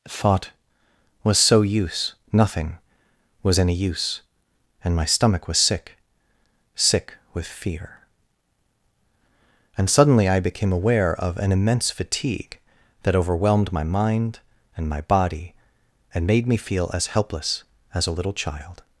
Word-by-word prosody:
Thought 100 -2 0 0.7
was 105 -2 +3
so 110 +1 +8
use, 100 -4 -1 0.2
nothing 85 -7 +1 0.7
was 95 -1 +3
any 90 -1 +2
use, 90 -2 -3 0.6
and 90 -1 -1
my 80 -2 -1
stomach 100 0 +2
was - - +2
sick, - - +2 0.8
sick - - +3 0.2
with - - -6
fear. - - -10 1.8
And 95 0 0
suddenly 135 -7 +6
I 95 0 +3
became 95 +2 -2
aware 95 -1 +2
of 90 +1 -5
an 100 -1 -1
immense 110 +5 +2
fatigue - - -5 0.5
that 95 - +1
overwhelmed 95 +2 +1
my 85 -5 -3
mind 110 +6 -1 0.4
and 80 -2 -6
my 75 0 -5
body, 90 -2 -1 0.6
and 85 -1 -3
made 115 +3 +2
me 120 -2 +2
feel 95 -4 -4
as 90 -1 -1
helpless 105 -8 -3 0.3
as 90 0 0
a - - -2
little 90 +4 -5
child. 85 0 -8
95 Hz, 135 wpm, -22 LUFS, 85-105 Hz, 1.8 s, so